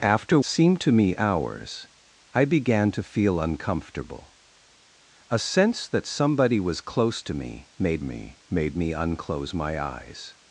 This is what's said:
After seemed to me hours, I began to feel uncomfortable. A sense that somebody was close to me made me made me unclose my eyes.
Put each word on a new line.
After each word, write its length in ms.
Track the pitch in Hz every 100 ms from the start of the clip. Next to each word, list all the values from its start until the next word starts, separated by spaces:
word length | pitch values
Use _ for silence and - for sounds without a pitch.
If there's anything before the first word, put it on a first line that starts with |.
After 380 | 101 107 - 156
seemed 380 | - - 170 185
to 100 | -
me 240 | 113 98 87
hours, 720 | 107 87 60 53 57 - - _ _ _ _
I 100 | 123
began 480 | 143 156 123 107 104
to 100 | 107
feel 380 | 104 113 101 87
uncomfortable. 920 | 80 78 - 85 - - 64 58 - _ _ _ _ _ _ _ _ _ _
A 80 | 113
sense 500 | - 185 208 233 -
that 180 | 104 -
somebody 540 | - 147 139 127 117
was 220 | 90 78
close 400 | - - 117 -
to 120 | -
me 360 | 73 62 58 - -
made 260 | 87 82
me 380 | 69 58 53 - _
made 280 | 90 78 82
me 160 | 82
unclose 600 | 80 82 82 - 76 71
my 280 | 87 76 78
eyes. 520 | 71 64 57 55 - - _